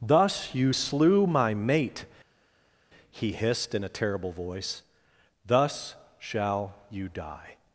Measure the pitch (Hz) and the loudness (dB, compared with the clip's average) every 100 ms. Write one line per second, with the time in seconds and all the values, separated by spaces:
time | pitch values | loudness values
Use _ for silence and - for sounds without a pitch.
0 | 117 156 196 - - 131 131 127 - 143 | 6 4 4 0 -6 0 2 0 -2 4
1 | 160 202 196 147 113 104 110 156 127 - | 6 6 4 2 2 0 0 0 0 -6
2 | - - _ _ _ _ _ _ _ - | -18 -20 _ _ _ _ _ _ _ -20
3 | _ - 110 82 110 120 - 107 98 - | _ -6 -6 0 -2 -2 -4 -6 -6 -4
4 | 107 98 92 87 90 92 95 - _ _ | -2 -2 -6 -8 -8 -8 -10 -12 _ _
5 | _ _ _ _ - 123 147 - - - | _ _ _ _ 2 4 4 -4 -16 -18
6 | - _ - 110 104 101 98 90 _ 98 | -20 _ -8 -4 -2 -2 -6 -12 _ -10
7 | 95 87 78 76 - - _ | -10 -10 -12 -14 -18 -20 _